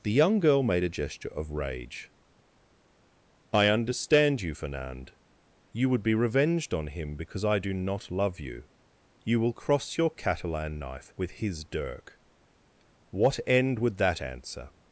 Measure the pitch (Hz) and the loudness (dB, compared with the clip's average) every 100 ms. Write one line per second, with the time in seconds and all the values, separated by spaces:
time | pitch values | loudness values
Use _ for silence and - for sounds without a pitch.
0 | 104 117 170 220 165 139 123 90 87 87 | 2 4 4 4 4 4 4 2 0 -2
1 | 69 - - 76 78 76 69 64 60 - | -6 -6 -8 -6 -6 -4 -4 -6 -10 -14
2 | - _ _ _ _ _ _ _ _ _ | -16 _ _ _ _ _ _ _ _ _
3 | _ _ _ _ _ 104 104 110 113 113 | _ _ _ _ _ 4 4 4 0 -4
4 | - 147 147 135 87 73 73 69 65 64 | 4 6 6 2 -2 -4 -6 -6 -8 -10
5 | 65 _ _ _ _ _ _ 113 127 123 | -14 _ _ _ _ _ _ -2 0 2
6 | 107 110 117 123 151 170 - 85 76 78 | 2 2 2 2 2 0 -2 -4 -4 -6
7 | 76 73 82 95 104 104 98 95 92 98 | -6 -8 -8 -2 0 0 0 -2 -2 -4
8 | - 92 101 87 67 58 - _ _ _ | -4 -2 -2 -2 -10 -10 -14 _ _ _
9 | _ _ - 117 117 - - 143 - - | _ _ 0 2 2 -2 0 0 0 -2
10 | 165 - 101 82 87 78 78 76 65 65 | -2 0 -2 -2 -2 -4 -4 -6 -8 -12
11 | - - 90 - 107 80 78 80 67 62 | -14 -6 -6 -4 -6 -6 -8 -6 -6 -8
12 | - - _ _ _ _ _ _ _ _ | -16 -20 _ _ _ _ _ _ _ _
13 | _ 92 120 - - 127 131 117 117 95 | _ 2 2 2 2 2 2 2 0 2
14 | 95 85 67 64 - - 62 _ _ | 0 0 -6 -10 -12 -14 -14 _ _